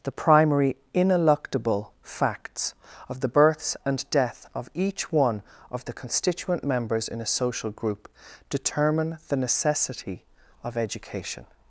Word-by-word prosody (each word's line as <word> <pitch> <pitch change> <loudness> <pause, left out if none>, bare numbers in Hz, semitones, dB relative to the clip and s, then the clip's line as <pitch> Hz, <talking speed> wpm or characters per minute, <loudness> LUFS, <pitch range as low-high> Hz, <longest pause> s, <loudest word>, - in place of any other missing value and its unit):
The 135 - -4
primary 145 -4 +5 0.2
ineluctable 150 - +2
facts - - -3 0.3
of 130 0 -8
the 130 - 0
births 155 +4 +4
and 135 -1 -2
death 130 -5 0
of 125 - -7
each 190 +3 -2
one 125 -10 +2 0.3
of 125 0 -8
the 120 - -7
constituent 175 +8 -1
members 115 -5 -1
in 115 - -7
a - - -8
social 120 0 0
group 105 -1 -5 0.4
determine 155 +2 0
the 140 - 0
necessity 130 - 0 0.4
of 120 0 -7
education. 115 -3 -5
135 Hz, 130 wpm, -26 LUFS, 115-155 Hz, 0.4 s, primary